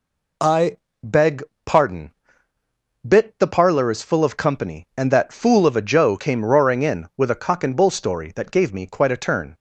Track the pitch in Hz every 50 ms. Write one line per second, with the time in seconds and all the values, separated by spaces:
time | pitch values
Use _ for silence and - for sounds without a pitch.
0 | _ _ _ _ _ _ _ _ - 156 160 160 170 170 - _ _ _ _ _
1 | - 110 104 151 151 160 147 127 - _ _ _ _ - - 160 143 110 95 82
2 | 76 73 _ _ _ _ _ _ _ _ _ _ _ _ _ _ _ _ _ _
3 | - 120 185 214 220 214 _ _ 196 - - - 170 185 165 139 127 120 110 -
4 | - - 170 160 156 143 - - - 151 139 - 113 90 78 78 - _ _ -
5 | 131 131 123 127 - - - - - 233 240 214 175 151 120 113 104 104 135 160
6 | 156 113 98 92 - 156 127 117 107 107 135 151 139 131 127 123 143 156 113 85
7 | 82 - _ - 135 120 117 - - - 180 175 - 135 131 139 190 190 - -
8 | - 104 90 82 80 80 - 110 110 - - 180 185 127 95 95 92 90 - -
9 | 143 131 127 123 - - 151 98 78 69 - _